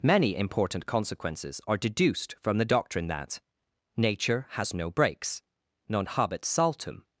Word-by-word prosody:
Many - - +6
important 100 -1 -1
consequences 85 -10 -3
are 105 -1 +2
deduced 110 +1 +1
from 105 -1 +1
the 115 - +3
doctrine 110 -7 +1
that 75 -4 -5 0.6
Nature 115 +3 +2
has - - -2
no 85 -2 -3
breaks 85 - +1 0.4
(non - - -1
habet - - 0
saltum). 165 -3 +1
105 Hz, 135 wpm, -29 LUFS, 85-115 Hz, 0.6 s, Many